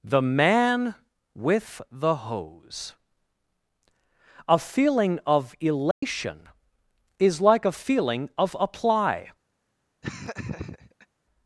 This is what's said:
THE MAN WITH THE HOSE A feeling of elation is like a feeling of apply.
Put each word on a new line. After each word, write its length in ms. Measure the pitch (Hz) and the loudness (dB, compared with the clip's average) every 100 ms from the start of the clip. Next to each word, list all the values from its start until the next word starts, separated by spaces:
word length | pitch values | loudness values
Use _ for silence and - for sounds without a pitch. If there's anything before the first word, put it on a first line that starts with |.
THE 180 | 98 139 | 2 2
MAN 720 | 131 135 156 226 240 247 247 - _ _ _ | 2 2 4 4 2 0 -4 -8 _ _ _
WITH 440 | - 123 214 - - - | -6 -2 -2 -4 -18 -16
THE 240 | 131 156 | -4 -2
HOSE 800 | 151 110 110 78 82 - - - _ _ _ _ _ _ _ _ _ _ _ _ _ _ - - | -2 -4 -6 -8 -16 -16 -14 -14 _ _ _ _ _ _ _ _ _ _ _ _ _ _ -14 2
A 100 | 165 | 2
feeling 640 | - - 285 262 196 175 - | 2 2 2 4 2 0 2
of 260 | 147 127 - | 2 0 -4
elation 920 | 160 147 143 - 262 - 101 78 87 _ _ _ _ _ _ _ | -2 0 0 -2 -4 -6 -8 -10 -20 _ _ _ _ _ _ _
is 200 | 190 156 | 2 6
like 260 | 202 226 | 4 6
a 60 | 202 | 2
feeling 600 | - - 269 135 120 143 | -2 -2 0 2 -2 -4
of 220 | - 180 - | -2 -2 0
apply. 680 | 196 - 233 220 190 87 - _ _ _ _ _ _ _ - - - - - - - - - _ _ _ _ _ | -4 0 0 2 0 -2 -8 _ _ _ _ _ _ _ -14 -12 -12 -10 -10 -10 -12 -14 -20 _ _ _ _ _